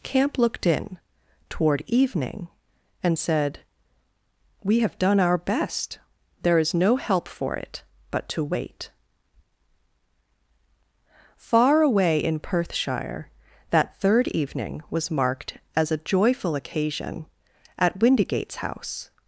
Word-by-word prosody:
Camp 275 +2 +1
looked 235 -5 +1
in, 175 +2 0 0.5
toward 150 -2 +1
evening, 210 - 0 0.6
and 170 -2 +3
said, 150 -3 +1 1.0
"We 215 +4 +3
have 225 -3 -1
done 195 +2 +4
our 180 -1 +4
best. 205 - -3 0.4
There 170 -1 +4
is 160 0 +1
no 185 +7 +4
help 190 -9 -1
for - - -5
it - - -10 0.3
but - - -4
to - - -2
wait." - - -6 2.5
Far 255 +7 +5
away 195 - +4
in 160 0 -1
Perthshire 170 +1 -3 0.4
that - - +2
third 220 +5 +4
evening 150 0 -4
was 165 +1 -2
marked 130 -4 -2 0.2
as 160 0 +1
a 155 - +1
joyful 190 - +1
occasion 155 +2 -4 0.5
at 180 +1 +1
Windygates 235 -2 +2
House. - - -7
180 Hz, 115 wpm, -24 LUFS, 160-225 Hz, 2.5 s, Far